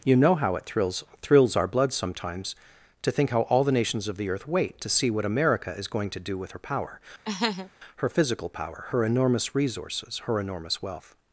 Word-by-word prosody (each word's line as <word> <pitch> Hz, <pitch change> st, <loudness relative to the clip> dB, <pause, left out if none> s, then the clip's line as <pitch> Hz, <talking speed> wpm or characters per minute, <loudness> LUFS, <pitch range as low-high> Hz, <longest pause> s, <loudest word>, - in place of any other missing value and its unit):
You 130 Hz, -1 st, +6 dB
know 145 Hz, +8 st, +8 dB
how 95 Hz, -, 0 dB
it -, -, -7 dB
thrills 90 Hz, 0 st, -1 dB, 0.2 s
thrills 135 Hz, -8 st, +7 dB
our 95 Hz, -, +3 dB
blood 130 Hz, +6 st, +2 dB
sometimes 95 Hz, -5 st, -4 dB, 0.5 s
to -, -, +2 dB
think 145 Hz, -2 st, +1 dB
how 115 Hz, -1 st, +2 dB
all 125 Hz, +3 st, +4 dB
the 140 Hz, -, +2 dB
nations 115 Hz, -4 st, +1 dB
of 105 Hz, -3 st, -5 dB
the 105 Hz, -3 st, -3 dB
earth 95 Hz, +8 st, -6 dB
wait 180 Hz, +4 st, -1 dB
to -, -, -6 dB
see 130 Hz, -4 st, +4 dB
what 105 Hz, -1 st, -2 dB
America 140 Hz, +10 st, +1 dB
is 100 Hz, -1 st, -5 dB
going 105 Hz, -3 st, -3 dB
to 95 Hz, -, -7 dB
do 95 Hz, +1 st, -6 dB
with 95 Hz, -, -10 dB
her -, -, -12 dB
power, -, -, -6 dB, 1.0 s
her -, -, 0 dB
physical 145 Hz, -10 st, 0 dB
power, -, -, -9 dB
her 120 Hz, -3 st, +1 dB
enormous 125 Hz, +1 st, +2 dB
resources, 120 Hz, -4 st, -3 dB
her 115 Hz, -3 st, 0 dB
enormous 90 Hz, -5 st, -4 dB
wealth. -, -, -10 dB
115 Hz, 205 wpm, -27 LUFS, 95-130 Hz, 1.0 s, know